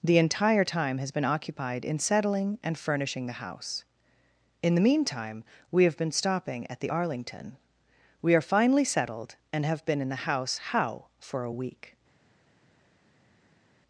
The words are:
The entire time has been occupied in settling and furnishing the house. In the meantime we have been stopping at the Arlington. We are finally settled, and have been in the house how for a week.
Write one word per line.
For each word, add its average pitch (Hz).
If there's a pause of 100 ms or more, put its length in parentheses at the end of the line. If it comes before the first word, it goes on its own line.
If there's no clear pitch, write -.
The 170
entire 202
time 147
has 135
been 147
occupied 131
in 151
settling 202
and 165
furnishing 139
the 120
house. - (800)
In 170
the 170
meantime 131 (260)
we 180
have 170
been 160
stopping 160
at 127
the 135
Arlington. 139 (640)
We 170
are 165
finally 247
settled, 117 (160)
and 151
have 156
been 147
in 131
the 131
house 131
how - (120)
for -
a 120
week. - (1900)